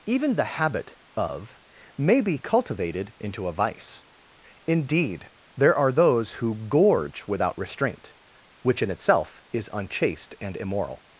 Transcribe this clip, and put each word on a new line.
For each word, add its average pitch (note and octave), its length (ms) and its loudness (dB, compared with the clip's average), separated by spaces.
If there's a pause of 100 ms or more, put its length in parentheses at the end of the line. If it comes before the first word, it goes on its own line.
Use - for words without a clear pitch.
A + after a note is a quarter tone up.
Even C4 260 0
the D3 240 -2
habit D#3 400 -2 (180)
of E2+ 460 -6 (380)
may G3+ 240 4
be F#3 160 0
cultivated F#2+ 800 -2
into G2 280 -6
a F2 40 -4
vice. - 500 -4 (640)
Indeed, D3+ 640 0 (260)
there C#3 200 6
are C3+ 160 2
those B2+ 420 4
who A2 340 -4
gorge C#3 640 2
without F#2 280 0
restraint, - 560 -6 (480)
which B2 200 2
in G2 100 0
itself F2+ 500 2 (120)
is A2+ 180 -4
unchaste G2 680 -4
and G2 160 -8
immoral. F#2+ 480 -6 (140)